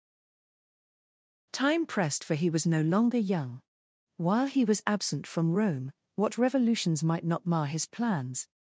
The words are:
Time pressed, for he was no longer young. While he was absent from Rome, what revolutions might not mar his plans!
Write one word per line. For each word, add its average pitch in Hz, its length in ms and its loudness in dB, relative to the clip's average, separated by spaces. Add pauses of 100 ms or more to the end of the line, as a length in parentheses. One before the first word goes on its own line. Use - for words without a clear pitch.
(1500)
Time 302 320 0
pressed, 170 400 -2
for 165 100 0
he 170 140 0
was 160 180 0
no 160 140 2
longer 220 360 2
young. 160 440 -2 (560)
While 208 300 2
he 269 180 2
was 208 200 0
absent 196 400 -2
from 165 280 0
Rome, 156 400 -2 (220)
what 214 220 -2
revolutions 233 680 2
might 165 180 0
not 165 220 -2
mar 165 220 0
his 151 200 -4
plans! 147 600 -4 (180)